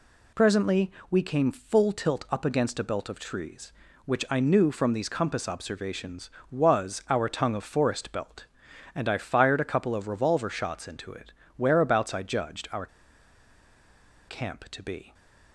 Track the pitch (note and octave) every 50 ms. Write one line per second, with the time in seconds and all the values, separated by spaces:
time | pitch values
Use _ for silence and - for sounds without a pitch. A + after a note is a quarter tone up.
0 | _ - - _ - - _ - A3+ G#3+ G3+ G#3 G3 G3 F#3+ F#3+ G3 F#3 - -
1 | - - F#3 F#3 F3+ - - D3 C#3 B2+ - - - - - A3 G#3 G#3 G3 -
2 | - E3 C#3 B2 - - - B2+ - C#3+ B2+ C3+ A#2+ A#2 - - G#2 G2 A2 G2+
3 | - - G2+ - - - - G2 E2 D#2 - - - - - - - - - -
4 | _ - B2+ - - - C3+ C3 C3 C#3 F3+ G#3 F#3 D3+ C3+ - C3+ A#2+ A#2 A2
5 | G2+ - - - E3 D3 D#3 D#3 - - F2+ F2 - - G#2 F#2 G2 F#2+ F#2 -
6 | - F2+ F2+ F2+ - - - - - - B2+ B2+ D3+ E3 C#3+ G#2 F#2 G2 G2+ -
7 | - - C3+ B2 A2+ A2 - - C#3+ B2 G#2+ G#2 - - - D3 D3+ A#2+ G2 -
8 | - - - F#2+ - _ _ - - _ _ _ - - - - - - _ -
9 | A#2+ A2+ G#2 F#2+ - - - B2 C3 C3 C#3 C#3+ D3+ - - C3+ - B2 A#2 G#2+
10 | G2 G#2+ G#2 G2 B2+ D3+ E3+ D3+ A#2 G2 - - G#2 F2 E2 - - - D#2+ D2+
11 | - - - - - - - _ - - _ - B2 C3 D#3 E3+ D#3+ B2 A#2+ A2
12 | A2 - - F#2+ G2 F#2+ - G#2+ E2 D2+ D#2 - - - - G#2 F#2 - _ _
13 | _ _ _ _ _ _ _ _ _ _ _ _ _ _ _ _ _ _ _ _
14 | _ _ _ - _ _ - - B2+ G2 - - - - - - G2+ G2+ F#2 -
15 | - - _ _ _ _ _ _ _ _